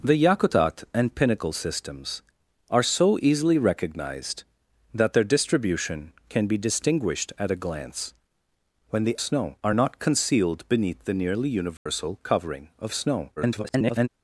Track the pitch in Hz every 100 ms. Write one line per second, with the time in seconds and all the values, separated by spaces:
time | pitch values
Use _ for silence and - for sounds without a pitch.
0 | 127 151 160 196 196 - 80 - - 117
1 | 120 - 131 107 82 - 85 - - 69
2 | 67 - _ _ _ _ _ 123 120 -
3 | 185 214 139 147 160 160 110 87 85 80
4 | 71 69 - - - _ _ _ _ 113
5 | 110 120 104 143 - 156 107 85 - 78
6 | 78 _ _ 113 104 107 110 - - 160
7 | 101 73 - - 101 92 90 78 64 -
8 | - _ _ _ _ _ _ _ _ 110
9 | 110 - - 143 85 - 104 107 135 -
10 | - 143 - 127 90 80 - 120 95 82
11 | - 95 90 101 139 110 87 80 - -
12 | 78 95 - 101 87 69 76 _ 113 -
13 | 147 123 69 - 120 113 107 135 117 117
14 | 123 _